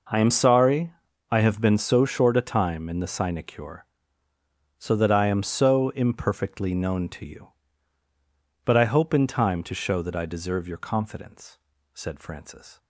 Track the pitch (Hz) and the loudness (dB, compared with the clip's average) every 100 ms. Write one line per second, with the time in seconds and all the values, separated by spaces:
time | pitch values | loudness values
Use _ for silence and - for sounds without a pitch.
0 | - 110 113 - 131 123 127 143 170 _ | -2 2 2 4 4 6 4 2 -4 _
1 | _ _ _ 113 110 101 110 104 - 123 | _ _ _ 2 2 2 2 2 2 2
2 | 131 - 123 123 - 110 92 80 82 87 | 2 2 2 2 0 -2 0 -4 -6 -4
3 | 87 - 90 85 - - 76 80 _ _ | -6 -4 -4 -4 -8 -14 -14 -16 _ _
4 | _ _ _ _ _ _ _ _ - 107 | _ _ _ _ _ _ _ _ -2 2
5 | 107 104 104 101 98 - 135 135 131 131 | 4 4 4 0 -4 2 2 4 0 0
6 | 123 117 - - 98 - 95 90 92 92 | -2 0 -4 -2 -6 -4 -4 -2 -2 -2
7 | 87 - 73 - - _ _ _ _ _ | -4 -8 -14 -16 -20 _ _ _ _ _
8 | _ _ _ _ _ _ - 117 117 143 | _ _ _ _ _ _ 2 4 4 2
9 | 160 147 135 - 107 87 - 92 - 92 | 2 0 0 0 0 0 -6 -8 -4 -4
10 | 85 85 82 85 90 92 87 85 - 110 | -2 -6 -6 -6 -4 -6 -6 -12 -4 -4
11 | 110 80 - - - _ _ _ _ - | -4 -12 -16 -20 -20 _ _ _ _ -12
12 | 90 73 - 76 - - - - | -10 -10 -14 -14 -16 -20 -20 -20